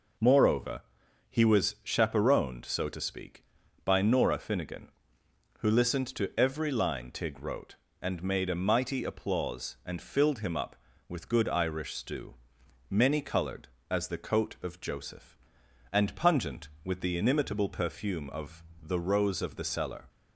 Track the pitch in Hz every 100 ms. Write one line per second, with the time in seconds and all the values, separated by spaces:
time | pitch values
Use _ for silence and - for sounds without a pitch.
0 | _ _ 113 139 110 71 60 57 _ _
1 | _ _ _ - 113 104 92 - - -
2 | 110 113 110 135 69 62 - - 76 80
3 | - - 50 - _ _ _ _ - 95
4 | 104 127 101 73 - 101 76 50 - _
5 | _ _ _ _ _ _ 107 113 120 135
6 | 127 - 98 - 131 147 156 127 87 67
7 | 62 - 82 65 73 58 50 - _ _
8 | 92 90 92 95 92 87 95 117 127 131
9 | 87 - 101 90 71 62 - - - 87
10 | - 139 151 123 104 80 - - _ _
11 | _ 87 - 117 101 85 82 78 76 -
12 | - 69 52 57 _ _ - _ _ 98
13 | 127 151 143 98 71 55 - _ _ 92
14 | - 85 - 110 110 - 90 - - 73
15 | - - - _ _ _ _ _ - 104
16 | 101 - 170 156 90 60 - - - 90
17 | 92 87 110 151 139 104 101 - 87 -
18 | 104 87 71 78 76 - - - 80 90
19 | 87 101 101 92 87 76 78 - 73 55
20 | - _ _